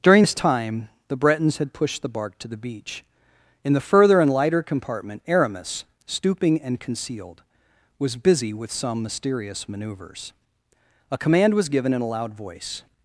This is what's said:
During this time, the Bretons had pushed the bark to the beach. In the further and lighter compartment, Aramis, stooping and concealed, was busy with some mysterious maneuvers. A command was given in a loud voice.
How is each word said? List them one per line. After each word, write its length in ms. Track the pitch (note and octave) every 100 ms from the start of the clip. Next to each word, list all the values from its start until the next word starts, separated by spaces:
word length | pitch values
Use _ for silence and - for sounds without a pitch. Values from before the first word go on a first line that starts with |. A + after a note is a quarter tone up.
During 220 | F3+ G3+
this 160 | G3
time, 560 | - E3+ B2 A2+ A2 G#2+ _ _
the 80 | C3+
Bretons 420 | D3 D#3 D#3 -
had 140 | C#3+
pushed 300 | - D3+ -
the 80 | C3
bark 280 | A2+ G#2+ _
to 80 | A2+
the 100 | A2
beach. 460 | B2 G#2+ - - _ _ _ _ _ _
In 80 | C#3+
the 80 | C#3
further 400 | - G3+ G3+ F#3+
and 100 | D3+
lighter 320 | C3 D3+ E3+
compartment, 600 | D#3+ C#3+ - A2 G#2 G#2 -
Aramis, 600 | F3 B2 G2 - - - _ -
stooping 540 | - F#3+ F#3+ E3+ D#3
and 180 | B2+ B2
concealed, 640 | - A#2 - A2+ F2+ E2 _ _ _ _ _ _
was 200 | C#3 A#2+
busy 340 | F#3 D#3+ A#2
with 180 | G#2+ A2+
some 320 | - B2+ A2+
mysterious 680 | A2 - C#3 B2+ G2+ F#2+ -
maneuvers. 640 | G2+ G#2+ F#2+ E2+ - - _ _ _ _ _ _ _ _
A 80 | C3
command 360 | D#3 E3+ G#3+
was 160 | G#3 E3
given 240 | C#3+ B2+
in 80 | B2+
a 60 | A#2
loud 260 | A2+ A2+
voice. 500 | G#2+ G2+ E2 - - _ _